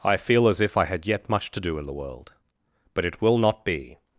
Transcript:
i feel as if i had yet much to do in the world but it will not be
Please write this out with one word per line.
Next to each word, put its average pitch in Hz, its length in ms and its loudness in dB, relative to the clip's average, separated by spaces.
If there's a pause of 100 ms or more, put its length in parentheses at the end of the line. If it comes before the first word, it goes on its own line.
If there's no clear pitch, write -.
i 98 140 2
feel 120 300 4
as 101 120 2
if 104 180 0
i 90 80 4
had 82 200 -8
yet 104 240 -4
much 104 220 -2
to - 80 -8
do 85 180 -4
in 73 80 -10
the 69 80 -10
world 69 400 -12 (640)
but 87 100 -2
it 85 160 -6
will 113 180 4
not 107 280 0
be 71 320 -6 (200)